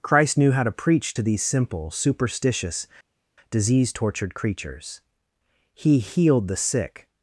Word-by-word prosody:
Christ 150 -1 +4
knew 140 -1 +6
how 130 -1 +1
to 115 - -1
preach 165 - 0
to 120 - -4
these 105 -3 0
simple, 125 - -1
superstitious, 120 - -2 0.6
disease 120 +2 +2
tortured 105 -4 -4
creatures: 105 -6 -7 0.7
He 150 -4 +3
healed 125 - +2
the 95 - -4
sick. - - -2
120 Hz, 135 wpm, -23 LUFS, 100-140 Hz, 0.7 s, knew